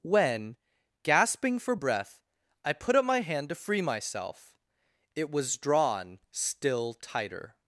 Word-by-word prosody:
When, 120 - +2 0.5
gasping 230 - +4
for 245 +1 -1
breath, - - -2 0.4
I - - +1
put 245 - 0
up 275 -1 +7
my 255 -1 +3
hand 150 -8 -3
to 170 - -4
free 195 +4 -1
myself, 180 - -5 0.6
it 155 -1 -3
was 135 -3 0
drawn 125 -11 +1
still 120 -4 -1
tighter. 115 - -7
155 Hz, 135 wpm, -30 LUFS, 125-210 Hz, 0.6 s, up